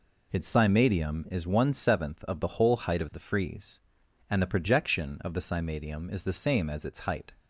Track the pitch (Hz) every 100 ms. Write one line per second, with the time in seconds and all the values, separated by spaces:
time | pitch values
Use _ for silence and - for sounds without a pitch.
0 | _ _ _ 95 - 123 107 101 127 92
1 | 76 80 - 90 85 101 139 135 - 101
2 | 76 78 - 87 - - 113 120 - 87
3 | 78 80 - 101 85 73 - - _ _
4 | _ _ _ 101 92 98 82 131 - -
5 | 71 71 95 85 - 87 82 78 76 76
6 | 85 98 95 90 147 127 78 76 76 -
7 | - 82 - _